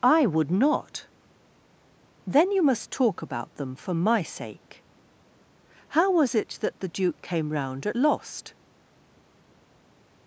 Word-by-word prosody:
"I 295 +4 +6
would 160 -7 +1
not." 260 - 0 1.2
"Then 325 +8 +4
you 390 -3 +2
must 260 -7 +1
talk 235 -8 0
about 120 -3 -7
them 130 -3 -7
for 180 +7 -6
my 205 +5 +2
sake. - - -12 1.1
How 335 +6 +3
was 300 -9 +3
it 220 - -1
that - - -3
the 190 - -5
Duke 180 +1 -2
came 160 -4 -3
round 135 -3 -4
at 210 +3 -2
lost?" 290 +5 -1
210 Hz, 130 wpm, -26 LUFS, -, 1.2 s, I